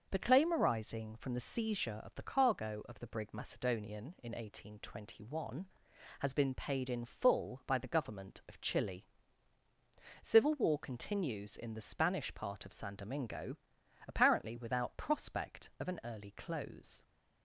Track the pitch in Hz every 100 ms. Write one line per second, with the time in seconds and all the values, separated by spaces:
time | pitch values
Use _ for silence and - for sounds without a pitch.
0 | _ 190 - 262 330 330 165 113 110 113
1 | 110 107 135 120 - - 220 208 - 107
2 | - - - - 262 190 110 107 - -
3 | 113 113 107 110 104 - 127 113 104 107
4 | 117 - 117 113 110 - 107 104 - 117
5 | 104 - 110 156 135 135 190 _ _ -
6 | - - 143 147 135 127 - 135 131 120
7 | 120 - 254 131 90 123 - 131 123 160
8 | - 101 98 - - - - 160 107 92
9 | - _ _ _ _ _ _ _ _ -
10 | - - - 226 269 302 196 147 - 123
11 | - 208 160 104 101 - 113 110 - -
12 | 165 185 - - 107 98 - - 104 101
13 | 101 143 120 - 92 156 _ _ _ _
14 | - - 262 196 - 117 117 127 123 -
15 | - 202 - - - - - _ 151 180
16 | 120 110 101 - - 165 - - - -
17 | - _ _ _